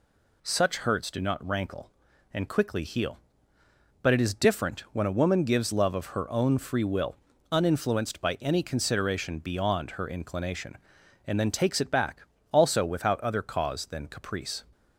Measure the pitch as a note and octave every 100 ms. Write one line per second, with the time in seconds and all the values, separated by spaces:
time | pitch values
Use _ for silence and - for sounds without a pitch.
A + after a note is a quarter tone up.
0 | _ _ _ _ - - F3+ - A#2+ G#2
1 | - G2 G2 F#2+ F2+ G2 F#2 - - _
2 | _ _ _ G#2 F#2+ - G#3 G2 D#2+ B2
3 | F#2 - _ _ _ _ _ _ _ _
4 | C3 B2 A2+ G2+ A3 - F2+ - - A2+
5 | G#2 G2 E3 F#3+ C3 A#2+ A2+ G#2 G2 F#2
6 | - - E2 A#2 C3 C3 - B2 G2+ F#2+
7 | D2 - _ _ _ D#3+ F3 D3+ B2+ A2
8 | A2+ - A#2 - C3+ F3 - B2 - G#2+
9 | G2 F#2+ - D#2+ E2+ F2 G2+ F#2+ D2+ -
10 | F#2 F2 E2+ F2+ F2 F2+ - - _ -
11 | - _ - G#2 A2 - G2 - - C3
12 | F2+ - - _ _ A#2+ B2+ A2+ F2 F2
13 | G#2+ G2 A#2 G#2+ - F2+ D2+ C2+ - D#2+
14 | D2 - - F#2 C#2+ - - _ _